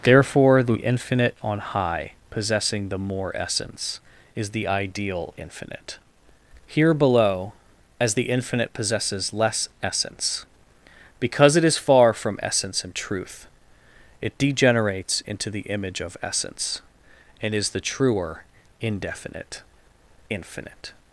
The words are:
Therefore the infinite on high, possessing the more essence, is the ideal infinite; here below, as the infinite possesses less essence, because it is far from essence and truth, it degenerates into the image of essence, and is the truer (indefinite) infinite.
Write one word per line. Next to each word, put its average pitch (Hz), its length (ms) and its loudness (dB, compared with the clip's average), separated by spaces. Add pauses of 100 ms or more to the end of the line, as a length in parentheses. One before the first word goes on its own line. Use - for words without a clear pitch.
Therefore 131 600 8
the 120 160 2
infinite 123 640 0
on 104 160 -4
high, 85 540 -4 (180)
possessing 104 560 -2
the 95 100 -6
more 95 420 -6
essence, - 600 -6 (360)
is 104 140 -4
the 107 180 -4
ideal 98 720 -4
infinite; - 600 -14 (680)
here 160 300 4
below, 113 580 4 (460)
as 117 160 0
the 123 160 0
infinite 123 440 -2
possesses 104 600 -4
less 107 340 0 (160)
essence, - 600 -6 (760)
because 147 380 4
it 165 80 4
is 160 120 2
far 123 360 6
from 101 280 -6
essence - 440 -4
and 92 100 -14
truth, - 540 -8 (720)
it - 180 -6
degenerates 120 880 2
into 107 240 -6
the 101 140 -6
image 98 340 -6
of 87 240 -8
essence, - 560 -6 (640)
and 107 100 -2
is 104 180 -2
the 98 100 -4
truer 98 640 -2 (340)
(indefinite) - 840 -8 (680)
infinite. - 640 -12 (200)